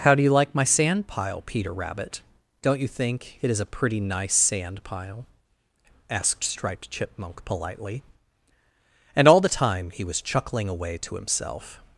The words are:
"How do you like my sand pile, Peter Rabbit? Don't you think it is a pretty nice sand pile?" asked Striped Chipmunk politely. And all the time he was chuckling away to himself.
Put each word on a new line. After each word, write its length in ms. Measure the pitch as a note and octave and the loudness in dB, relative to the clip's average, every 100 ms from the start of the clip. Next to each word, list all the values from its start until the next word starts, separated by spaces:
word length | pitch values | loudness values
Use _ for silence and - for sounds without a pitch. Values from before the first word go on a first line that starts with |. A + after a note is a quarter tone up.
"How 140 | C#3+ | 6
do 80 | C#3 | 6
you 80 | C#3 | 6
like 240 | C#3 C#3+ | 4 4
my 80 | D3 | 0
sand 420 | C3 - D#3 G3 | 2 4 2 0
pile, 380 | G3+ - G2 F2+ | -4 -6 -6 -8
Peter 280 | - A#2 F#2+ | -6 -6 -4
Rabbit? 520 | F2+ E2+ - F2 - _ _ _ _ | -6 -8 -8 -10 -12 _ _ _ _
Don't 160 | C3+ C#3 | 0 0
you 80 | C3+ | -2
think 500 | - A#2+ B2 - - | -2 -2 -2 -8 -4
it 80 | C3+ | 0
is 80 | G#2+ | 0
a 80 | G2+ | -2
pretty 320 | - B2 A2 | -2 -2 0
nice 340 | G2 F#2 G2 | -2 -4 0
sand 500 | - - G2+ F2+ F#2+ | 2 2 0 -6 -10
pile?" 440 | - F#2 F#2+ G#2+ B2+ _ _ _ _ _ _ _ _ | -10 -10 -10 -14 -16 _ _ _ _ _ _ _ _
asked 340 | G#2 - - | -2 -2 -2
Striped 460 | - - G2 F#2 - | -6 -4 -6 -6 -12
Chipmunk 560 | - G#2+ - F2+ - | -8 -8 -8 -12 -12
politely. 580 | - F#2 E2+ F#2+ G2+ B2 - _ _ _ _ _ _ _ _ _ _ | -8 -6 -6 -10 -10 -10 -12 _ _ _ _ _ _ _ _ _ _
And 140 | - C#3+ | 6 10
all 140 | F3+ | 10
the 80 | F#3 | 6
time 420 | - B2 F#2 F2 | 2 0 0 -4
he 140 | - | -8
was 160 | F2+ - | -6 -6
chuckling 480 | - C#3 - A#2+ G2+ | -2 -2 -2 -4 -4
away 300 | F2 E2+ E2+ | -4 -6 -6
to 160 | - | -8
himself. 680 | F#2+ F#2+ - - - - - - | -8 -4 -4 -4 -10 -14 -20 -20